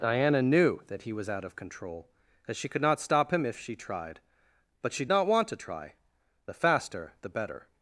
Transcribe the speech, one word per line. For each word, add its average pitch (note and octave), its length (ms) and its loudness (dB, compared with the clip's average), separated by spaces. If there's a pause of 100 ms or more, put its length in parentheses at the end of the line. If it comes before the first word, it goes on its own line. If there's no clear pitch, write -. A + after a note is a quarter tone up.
Diana C3 400 4
knew C3+ 460 4
that G2 160 -8
he A2+ 100 -6
was G#2+ 160 -6
out G2 160 -4
of F2+ 100 -12
control, F2 540 -12 (380)
that A#2 80 -6
she - 120 -8
could C#3 140 -2
not D3+ 180 4
stop D3 320 2
him E3+ 140 2
if A#2 140 -4
she A#2 160 -8
tried, E2 440 -8 (600)
but - 120 -2
she C#3 140 -4
not F#3+ 180 4
want A3 220 4
to - 80 -6
try, D#2 400 -10 (500)
the G2+ 60 -8
faster G#2 720 0
the G2 80 -10
better. F#2+ 380 -6 (140)